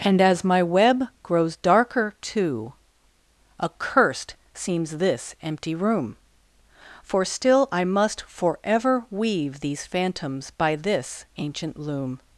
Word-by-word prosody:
And 195 -2 +5
as 190 -1 +5
my 180 -1 +4
web 220 +10 +5 0.2
grows 165 -2 +1
darker 215 +4 +3
too, 140 - -3 0.9
Accursed - - +1 0.2
seems 165 -4 -4
this 185 +2 -1
empty 160 0 -5
room; 210 +6 -1 0.9
For 195 -1 0
still 260 +7 +3
I 175 +1 0
must 200 +4 +1
forever 230 - 0
weave 190 -10 -2
These 145 -1 -6
phantoms 170 -7 -4
by 155 -2 +1
this 155 -5 -3
ancient 150 +1 -7
loom. 140 -4 -6
180 Hz, 115 wpm, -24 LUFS, 155-205 Hz, 0.9 s, And